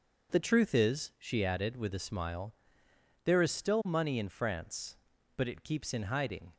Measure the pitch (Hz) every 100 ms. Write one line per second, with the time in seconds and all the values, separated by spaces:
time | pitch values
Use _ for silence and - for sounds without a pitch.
0 | _ _ _ 175 - 233 220 123 107 -
1 | - _ - 117 95 92 107 127 107 92
2 | - 101 85 85 104 - _ _ _ _
3 | _ _ - 180 165 - - 214 202 160
4 | 156 123 98 - 117 85 - - - -
5 | _ _ _ - 123 - - 151 - 120
6 | 107 131 135 87 87